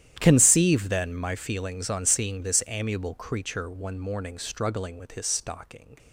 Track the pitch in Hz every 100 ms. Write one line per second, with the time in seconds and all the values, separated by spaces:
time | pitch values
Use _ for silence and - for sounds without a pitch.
0 | _ - 165 135 - 165 180 139 101 95
1 | 87 87 90 92 - 98 92 92 92 98
2 | 92 - 101 95 92 - - 107 110 101
3 | 90 85 - 113 - - 90 92 95 95
4 | 95 101 90 87 - - 110 107 92 87
5 | 90 - - - - 87 - - - -
6 | -